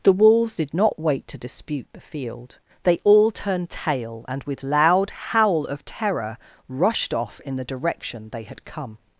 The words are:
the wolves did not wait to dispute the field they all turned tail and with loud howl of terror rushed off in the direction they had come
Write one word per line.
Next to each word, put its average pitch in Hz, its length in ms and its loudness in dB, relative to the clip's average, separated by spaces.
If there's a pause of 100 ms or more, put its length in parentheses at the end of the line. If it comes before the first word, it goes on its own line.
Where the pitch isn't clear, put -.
the 196 100 8
wolves 220 440 4
did 151 180 -4
not 190 240 0
wait 151 300 -2
to - 100 -12
dispute - 560 -6
the 165 80 -18
field 120 580 -10 (260)
they 175 200 2
all 214 260 8
turned 180 400 -4
tail 117 580 -4
and 131 160 -6
with 143 180 -6
loud 160 480 4
howl 202 560 0
of - 200 -8
terror 120 500 -4 (320)
rushed 160 460 0
off 117 320 -4
in 135 100 -4
the 131 80 -6
direction 127 640 -6
they 113 140 -8
had - 240 -16
come 117 320 -10 (220)